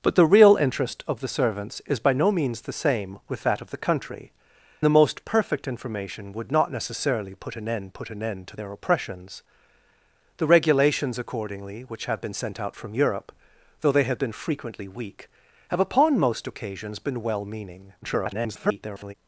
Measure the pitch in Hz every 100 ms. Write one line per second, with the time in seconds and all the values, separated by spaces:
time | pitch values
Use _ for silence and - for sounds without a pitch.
0 | - 175 160 208 208 202 139 - 127 -
1 | - 123 131 - 123 101 104 - - 131
2 | 143 127 185 190 135 113 - - 151 117
3 | 95 101 _ 123 127 104 120 - - 151
4 | - 104 - _ _ _ _ _ 151 151
5 | 151 - - 226 - 147 - 120 120 107
6 | 98 - 101 101 107 151 139 123 - 117
7 | 147 120 98 98 - 117 107 113 95 -
8 | 127 104 110 95 90 - 101 101 - 170
9 | - 92 92 - _ _ _ _ _ _
10 | _ _ _ - 156 170 156 139 147 -
11 | 131 117 120 120 107 101 101 104 127 113
12 | - 113 110 98 113 101 101 - 104 113
13 | 139 98 - _ _ _ _ _ 151 139
14 | 127 123 123 - - 143 120 - 98 104
15 | 107 - - _ _ _ _ 175 190 254
16 | 320 254 131 113 131 - 107 98 107 104
17 | 147 123 110 107 101 110 98 90 98 _
18 | - 123 95 101 117 - - 202 110 101
19 | 101 101